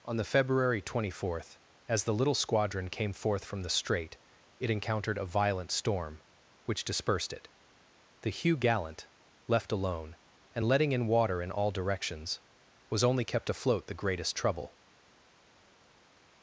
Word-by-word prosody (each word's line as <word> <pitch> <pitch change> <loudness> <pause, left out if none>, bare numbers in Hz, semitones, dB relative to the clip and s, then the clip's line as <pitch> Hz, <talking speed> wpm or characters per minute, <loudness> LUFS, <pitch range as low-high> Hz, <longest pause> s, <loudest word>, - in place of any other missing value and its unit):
On 120 - -4
the 110 - +1
February 130 -2 +3
twenty 105 -4 -3
fourth, 85 -4 -5 0.3
as 110 -4 +2
the 115 - +2
little 130 +7 +3
squadron 105 -6 +1
came 105 -1 -2
forth 100 0 -1
from 100 -2 -7
the 90 - -6
strait, 80 0 +1 0.4
it 125 -3 -1
encountered 105 0 -1
a 95 - -4
violent 95 -1 +1
storm, 80 -8 -1 0.4
which - - -1
dispersed - - 0
it. - - -12 0.7
The - - -1
Hugh 170 -1 +2
Gallant, 110 - 0 0.4
left 115 -1 +1
alone, 85 -6 -3 0.4
and 115 - 0
letting 135 +4 +5
in 120 -2 +1
water 110 -6 +3
in 90 +2 -5
all 105 +1 +1
directions, 95 -4 -3 0.5
was - - +2
only 125 -1 +4
kept - - -2
afloat - - +1
the - - -8
greatest 90 -4 -1
trouble. - - -2
105 Hz, 150 wpm, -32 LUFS, 90-115 Hz, 0.7 s, letting